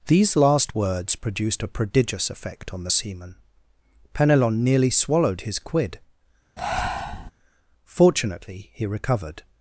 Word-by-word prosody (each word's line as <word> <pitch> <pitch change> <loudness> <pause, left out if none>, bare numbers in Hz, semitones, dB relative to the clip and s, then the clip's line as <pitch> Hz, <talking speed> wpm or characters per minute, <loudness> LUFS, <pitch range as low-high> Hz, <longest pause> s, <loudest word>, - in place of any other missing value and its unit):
These 190 +6 +4
last 145 -2 +4
words 95 -4 -2
produced 110 +3 -4
a - - -5
prodigious 110 -3 -1
effect - - -13
on 90 -1 -10
the 90 - -1
seaman. 90 -4 -2 0.8
Penelon 135 -7 +3
nearly 130 +1 +3
swallowed 145 - +2
his 105 -1 -5
quid; - - -4 1.8
fortunately 105 - +1
he 110 - -6
recovered. 105 -5 -4
110 Hz, 110 wpm, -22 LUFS, 95-135 Hz, 1.8 s, These